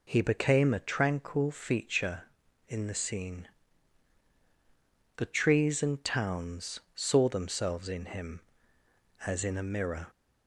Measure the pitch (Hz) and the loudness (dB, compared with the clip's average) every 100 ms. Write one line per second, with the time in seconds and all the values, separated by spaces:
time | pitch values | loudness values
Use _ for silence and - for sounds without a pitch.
0 | - 123 107 110 - 135 143 104 - - | 2 2 2 2 4 6 6 2 -2 2
1 | 139 143 - 147 143 147 - 120 - - | 2 2 -2 0 0 -4 -2 -2 0 -2
2 | 95 87 - _ _ _ _ 113 104 - | -2 -6 -12 _ _ _ _ -6 -4 -4
3 | - 98 92 90 90 _ _ _ _ _ | -4 -4 -6 -10 -14 _ _ _ _ _
4 | _ _ _ _ _ _ _ _ _ _ | _ _ _ _ _ _ _ _ _ _
5 | _ - - - - 151 151 147 147 143 | _ -8 -4 2 4 6 4 2 0 -2
6 | - 135 101 87 85 87 - - _ - | -2 -2 0 -2 -4 -8 -10 -12 _ -8
7 | - 139 127 98 87 - 98 85 95 92 | 4 4 4 0 -4 -2 -2 -4 -6 -8
8 | 85 98 87 90 _ _ _ _ _ _ | -6 -8 -8 -12 _ _ _ _ _ _
9 | _ _ - 92 98 95 98 101 90 82 | _ _ -4 -2 -2 -2 -2 -2 -2 -4
10 | 82 _ _ _ | -10 _ _ _